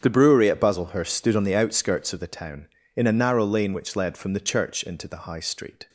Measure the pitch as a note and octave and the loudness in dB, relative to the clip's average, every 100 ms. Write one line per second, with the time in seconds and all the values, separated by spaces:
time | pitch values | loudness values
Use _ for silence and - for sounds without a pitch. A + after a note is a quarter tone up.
0 | B2+ A2+ C#3+ C3+ G#2 F#2 G#2+ F2+ F2 F#2+ | 2 6 6 8 6 4 2 2 -4 -6
1 | E2 - A#2+ G#2+ G2 G2 A2 - - F2+ | -4 -2 0 2 2 0 0 0 0 -2
2 | - F2+ E2+ - E2 D2 D2+ _ _ - | -4 -8 -10 -10 -12 -12 -18 _ _ 0
3 | A#2+ A2+ B2 B2 G2+ G#2+ G2+ F#2 - G#2 | 2 2 2 2 0 0 -2 -4 -6 -4
4 | F#2 - F#2+ G2+ - A#2 - - - E2+ | -4 -4 -6 -4 -2 -2 -2 -6 -8 -10
5 | D#2 D#2+ - E2 - - - _ - | -12 -12 -12 -10 -10 -10 -12 _ -20